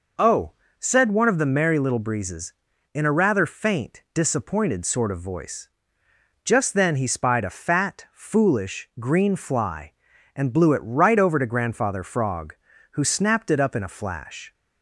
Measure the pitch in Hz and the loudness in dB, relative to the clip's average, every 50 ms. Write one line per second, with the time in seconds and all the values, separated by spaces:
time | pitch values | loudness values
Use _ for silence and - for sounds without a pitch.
0 | _ _ _ - 190 226 214 131 82 76 _ _ _ _ _ _ - - - 254 | _ _ _ 2 4 4 4 2 -2 -6 _ _ _ _ _ _ -6 0 2 2
1 | 262 220 196 214 233 233 196 156 156 139 131 143 156 165 160 147 135 135 123 117 | 2 4 2 2 2 2 2 2 0 0 2 2 2 2 2 2 2 0 0 -2
2 | 107 110 110 107 98 90 87 80 87 - _ _ _ _ _ _ _ _ _ 143 | -2 -4 -4 -4 -4 -6 -8 -10 -12 -14 _ _ _ _ _ _ _ _ _ -2
3 | 151 151 147 160 185 202 214 202 170 - - - - 220 202 147 104 - - - | 0 0 2 2 2 2 2 2 0 0 -4 -4 -2 -2 -2 -2 -4 -8 -14 -20
4 | _ _ _ - 165 - - 147 - - 185 208 220 170 107 87 85 - - 127 | _ _ _ -2 0 0 -2 -4 -4 -2 -2 -2 0 0 -2 -4 -4 -4 -2 -2
5 | 117 104 95 85 87 95 92 82 64 - - - - _ _ _ _ _ _ _ | -2 -2 -2 -6 -6 -8 -8 -8 -10 -12 -14 -16 -16 _ _ _ _ _ _ _
6 | _ _ _ _ _ _ _ _ _ - 220 262 262 - - 196 190 175 156 135 | _ _ _ _ _ _ _ _ _ 2 2 2 2 2 2 2 2 2 2 0
7 | 131 120 - - - 127 123 120 101 90 - - - - 170 180 196 180 - - | 0 -2 -2 0 2 2 2 2 0 -2 -8 -6 -2 0 0 0 0 -2 -8 -14
8 | - _ _ _ - - - 220 220 196 143 107 95 95 - - - _ _ - | -20 _ _ _ -12 0 2 4 4 4 4 2 -2 -6 -10 -14 -16 _ _ -8
9 | 113 127 156 180 196 208 190 - - - 139 120 110 92 80 78 73 - _ _ | -2 0 2 2 2 2 0 -2 -4 -2 -2 0 0 -2 -4 -8 -14 -18 _ _
10 | _ _ _ _ _ _ _ 139 139 131 113 160 170 160 139 - 73 110 120 143 | _ _ _ _ _ _ _ -2 -2 0 4 4 4 4 4 2 -2 -4 2 4
11 | 175 208 226 208 196 180 156 143 131 110 113 123 120 117 107 - 117 101 95 95 | 4 4 6 4 2 2 2 0 -2 0 -2 -2 -2 -2 -2 -2 -2 -2 -2 -4
12 | 87 - - 127 113 104 90 85 80 78 - _ _ _ _ _ _ _ _ 147 | -8 -6 -4 -2 -2 -2 -4 -6 -8 -12 -16 _ _ _ _ _ _ _ _ -2
13 | 143 - - - 190 214 220 220 - - 160 139 139 131 - 120 98 90 - - | -2 -2 0 0 0 0 0 0 0 -2 0 2 2 0 0 -4 -6 -6 -8 -8
14 | 107 98 87 76 65 - - - - - _ _ _ _ _ _ | -6 -6 -6 -8 -10 -14 -16 -16 -18 -18 _ _ _ _ _ _